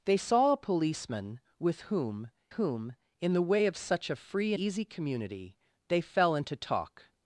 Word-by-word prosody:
They 195 0 +5
saw 245 +8 +5
a 280 - +4
policeman, 155 - -2 0.2
with 170 -1 0
whom 115 - -3 0.2
whom, 125 - -3 0.3
in 175 +1 +1
the 175 0 +4
way 205 +4 +4
of 190 - 0
such 175 -2 -1
a 150 - -1
free 200 - -1
easy 205 +2 -1
community, 110 - -7 0.3
they 175 0 +3
fell 170 -1 +4
into 145 -1 -3
talk. - - -4
175 Hz, 165 wpm, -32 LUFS, 125-200 Hz, 0.3 s, They